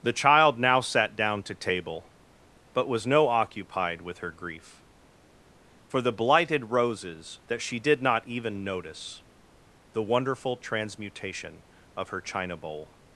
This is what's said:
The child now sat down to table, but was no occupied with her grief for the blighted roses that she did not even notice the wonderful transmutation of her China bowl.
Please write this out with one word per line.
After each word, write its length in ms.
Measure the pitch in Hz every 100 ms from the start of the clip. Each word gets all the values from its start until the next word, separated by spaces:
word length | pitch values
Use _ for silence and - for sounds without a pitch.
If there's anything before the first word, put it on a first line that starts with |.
The 100 | 120
child 440 | - 143 151 156 120
now 240 | 127 131
sat 340 | 123 123 107
down 280 | 107 107 104
to 100 | -
table, 560 | 101 - 90 85 80 - _ _ _ _ _ _
but 140 | 127 131
was 180 | 113
no 220 | 113 151 143
occupied 720 | 117 107 - 92 95 90 82
with 160 | 87 87
her 120 | 87
grief 520 | 82 90 82 - - _ _ _ _ _ _ _ _ _ _
for 160 | _ 131
the 120 | 123
blighted 580 | 107 117 156 165 151 110
roses 720 | 123 120 107 92 80 80 - -
that 160 | 117
she 180 | - 120
did 240 | 131 143
not 240 | 131 113 123
even 360 | 120 113 101
notice 600 | 98 95 80 80 - - - _ _ _ _ _ _
the 100 | 110
wonderful 540 | 104 123 135 127 131 123
transmutation 1040 | - 110 107 98 101 - 98 90 82 78 - - -
of 140 | - 95
her 120 | 92
China 360 | - 98 90 85
bowl. 400 | 80 76 80 - -